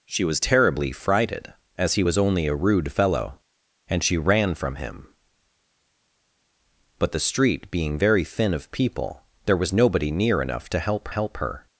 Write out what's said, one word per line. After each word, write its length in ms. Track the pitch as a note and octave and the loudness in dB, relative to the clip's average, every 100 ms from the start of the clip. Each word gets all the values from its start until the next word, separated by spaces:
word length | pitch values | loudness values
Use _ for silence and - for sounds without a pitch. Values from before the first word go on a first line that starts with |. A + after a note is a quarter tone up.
She 180 | _ - | _ -2
was 160 | F2 D#2 | -2 0
terribly 520 | - B2+ A2+ D2 C#2+ | 2 4 4 2 -4
frighted, 600 | C2 - G2+ A#2 - - - _ - | -4 0 0 0 -6 -12 -20 _ -4
as 160 | F2+ | 0
he 100 | - | 2
was 160 | F2+ F2 | 2 2
only 300 | G2+ F#2 D2+ | 2 2 0
a 80 | |
rude 380 | D2 F#2+ G2+ D2 | 0 2 2 0
fellow, 460 | - G2 D2 G1+ - _ _ _ _ _ | 0 2 2 -4 -10 _ _ _ _ _
and 160 | F2+ | -2
she 140 | - E2+ | 0 0
ran 380 | D2+ G#2+ G2 | 2 2 2
from 220 | D#2+ C#2 C#2 | -2 -6 -6
him, 360 | B1+ - - _ _ _ _ _ _ _ _ _ _ _ _ _ _ _ _ _ _ _ | -10 -12 -20 _ _ _ _ _ _ _ _ _ _ _ _ _ _ _ _ _ _ _
but 120 | - | -4
the 80 | D#2+ | -2
street 520 | - - C3 D#2 - | -4 2 2 2 -4
being 280 | F2 D2+ D2+ | -4 -2 0
very 260 | G2+ G#2+ | 2 2
thin 300 | D#2+ - G#2+ | 0 -2 0
of 160 | D#2+ - | -2 -6
people, 520 | - B2+ - A1+ - _ _ | -4 -2 -2 -8 -10 _ _
there 120 | - F2+ | 0 0
was 160 | F2 | 2
nobody 380 | F#2+ A#2+ E2+ D2+ | 4 4 4 0
near 300 | D#2+ A2+ F2+ | 0 2 2
enough 280 | C2 A#1+ - | 0 -6 -4
to 80 | E2+ | -4
help 300 | G#2+ G#2 - | -2 -4 -4
help 300 | - G#2+ - | -6 -6 -4
her. 280 | A#1+ - _ | -6 -8 _